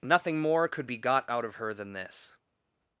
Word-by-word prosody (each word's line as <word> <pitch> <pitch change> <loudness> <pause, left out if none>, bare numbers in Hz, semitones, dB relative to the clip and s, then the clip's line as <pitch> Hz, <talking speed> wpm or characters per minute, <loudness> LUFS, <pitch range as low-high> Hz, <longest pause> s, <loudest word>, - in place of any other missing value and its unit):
Nothing 170 -2 +4
more 160 +2 +4
could 150 -5 -6
be 125 -1 -4
got 130 +3 +2
out 120 0 -1
of 110 -3 -7
her 110 -1 -5
than 100 -1 -11
this. 95 -2 -11
125 Hz, 200 wpm, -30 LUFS, 110-155 Hz, -, Nothing